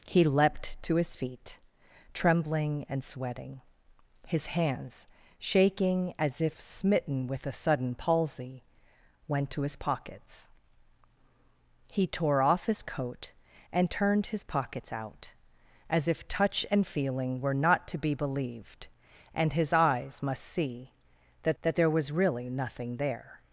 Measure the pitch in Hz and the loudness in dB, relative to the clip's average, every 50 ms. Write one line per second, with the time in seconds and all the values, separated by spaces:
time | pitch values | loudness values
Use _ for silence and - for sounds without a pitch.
0 | - - - 185 170 151 135 143 147 151 - - - - - - - - 160 165 | -14 2 4 4 4 6 6 4 4 4 2 -2 -8 -8 -10 -10 -4 0 0 0
1 | 170 - - - 135 127 127 - _ - - - _ _ _ _ _ _ _ - | 0 -2 -4 -6 -6 -8 -8 -12 _ -16 -16 -16 _ _ _ _ _ _ _ -20
2 | - - - - - 175 165 170 156 151 156 156 151 151 147 147 139 - 135 135 | -20 -14 -8 2 4 4 4 4 2 0 0 0 0 0 -2 -4 -4 -4 -4 -4
3 | - - - 127 131 123 123 - 131 131 135 131 _ - _ _ _ - - _ | -2 -4 -4 -4 -4 -6 -6 -8 -10 -12 -14 -18 _ -20 _ _ _ -20 -20 _
4 | - _ _ _ - - - 156 - - - 175 165 147 127 - 135 127 - - | -20 _ _ _ -6 -2 0 0 0 0 0 0 0 0 0 -4 -6 -10 -10 -12
5 | - - - - - - _ _ - - - 190 190 196 190 - 190 185 185 185 | -12 -14 -18 -20 -20 -20 _ _ -6 2 4 6 6 6 4 2 0 2 2 0
6 | 180 180 - - 156 143 - - 160 156 - - - - - - - 196 208 190 | -2 -2 -2 -2 -2 -2 0 0 -2 -2 -2 0 0 0 2 2 2 4 2 2
7 | - - 139 131 127 123 135 135 - 143 - - - 165 151 127 127 127 120 - | 2 0 -2 -2 -2 -4 -6 -6 -6 -4 -2 0 2 2 2 2 2 -4 -4 -2
8 | - 170 165 165 165 147 - - 127 127 131 131 _ _ _ _ _ _ _ _ | 2 2 4 4 2 0 -4 -6 -8 -12 -14 -18 _ _ _ _ _ _ _ _
9 | _ _ _ _ _ - 147 139 139 - - 156 139 147 - - - 147 135 - | _ _ _ _ _ -2 -2 -2 -2 -2 -2 -2 -2 -2 -4 -4 -2 -4 -4 -4
10 | - - 92 98 - - - - - - - _ _ _ _ _ - _ _ _ | -6 -16 -18 -18 -18 -16 -16 -16 -16 -18 -20 _ _ _ _ _ -20 _ _ _
11 | _ _ _ _ _ _ _ _ _ _ _ _ _ _ _ _ _ - - 208 | _ _ _ _ _ _ _ _ _ _ _ _ _ _ _ _ _ -6 0 0
12 | 190 175 - - 170 147 143 135 135 143 170 180 - - 214 - - - - - | 0 0 0 -2 0 2 4 4 4 4 4 2 2 -2 -2 -2 -4 -8 -6 -6
13 | 127 123 123 - - - _ _ _ _ - - - _ - 180 180 170 - - | -6 -6 -8 -12 -16 -18 _ _ _ _ -20 -20 -20 _ 0 2 2 2 0 0
14 | 202 202 202 208 196 - - 202 - - - 143 127 - - 131 - - - 113 | 2 4 4 2 2 0 -6 -6 -6 -2 -4 -4 -4 -4 -10 -12 -8 -8 -8 -8
15 | 110 107 - - - - - _ _ - _ _ _ _ _ _ _ - 160 170 | -8 -10 -12 -16 -20 -20 -20 _ _ -20 _ _ _ _ _ _ _ 0 0 2
16 | 143 170 160 - - - - - 202 196 - - - - 202 202 190 - - 151 | 2 2 0 -2 -4 -8 0 2 2 2 2 -2 -2 2 2 2 2 2 0 -2
17 | 139 135 127 131 131 127 127 127 131 139 135 139 147 165 180 165 - - - 151 | 0 0 0 -2 -2 -2 -2 -2 -2 0 0 2 4 4 4 4 2 -8 -8 -4
18 | - 156 147 135 151 139 135 143 135 123 117 117 98 - - _ - - _ _ | -2 -2 -2 -2 -2 -4 -2 -4 -4 -6 -8 -12 -16 -18 -18 _ -20 -20 _ _
19 | _ _ - - - - - - 165 156 139 170 160 147 170 160 165 151 131 123 | _ _ -20 -20 -20 -10 -2 0 0 0 2 0 2 4 4 6 6 4 4 0
20 | 135 135 - - - 139 131 - - - - 185 160 131 120 120 127 - _ _ | -4 -8 -8 -6 -4 -4 -2 -2 -2 0 0 0 0 -2 -4 -10 -14 -18 _ _
21 | _ _ _ _ _ _ _ _ - 160 156 - - 165 151 175 165 160 156 160 | _ _ _ _ _ _ _ _ -2 -2 -2 0 0 0 2 4 4 4 4 2
22 | 147 135 147 165 190 180 123 120 123 123 127 135 131 117 - - 120 120 120 117 | 0 0 0 2 2 2 2 -2 -4 -4 -4 -4 -4 -4 -6 -8 -6 -6 -4 -2
23 | 143 143 117 117 120 - - - _ _ | -2 -2 -2 -4 -8 -18 -20 -20 _ _